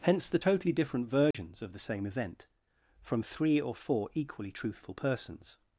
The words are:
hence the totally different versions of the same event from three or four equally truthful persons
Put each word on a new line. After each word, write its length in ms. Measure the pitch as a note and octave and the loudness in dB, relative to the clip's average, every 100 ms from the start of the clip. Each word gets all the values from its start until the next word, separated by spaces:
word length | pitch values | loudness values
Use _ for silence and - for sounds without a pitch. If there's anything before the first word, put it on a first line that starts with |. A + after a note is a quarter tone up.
hence 280 | - F#3 - | 4 4 2
the 100 | - | 2
totally 360 | F#3+ G3 F3 | 4 4 2
different 380 | D#3+ D3 B2 A#2+ | 2 0 0 2
versions 500 | C3+ D3 C#3 E2 E2+ | 4 4 2 -6 -10
of 120 | G#2 | -10
the 60 | G2 | -8
same 280 | - G2+ G2+ | -4 -2 -2
event 400 | G#2 G2 - - _ _ _ _ _ | -2 -6 -8 -20 _ _ _ _ _
from 200 | - A#2+ | -2 -2
three 400 | G#2+ - D#3 D3 | -2 0 4 4
or 160 | C3+ | 2
four 340 | A2+ - A#2+ G2+ | -6 0 0 0
equally 380 | D#3+ C#3 - G2+ | -4 -4 -6 -8
truthful 440 | - A2+ G2 - | -4 -6 -6 -14
persons 680 | - C#3 B2+ - D#2+ - - _ | -4 -2 -2 -6 -12 -16 -20 _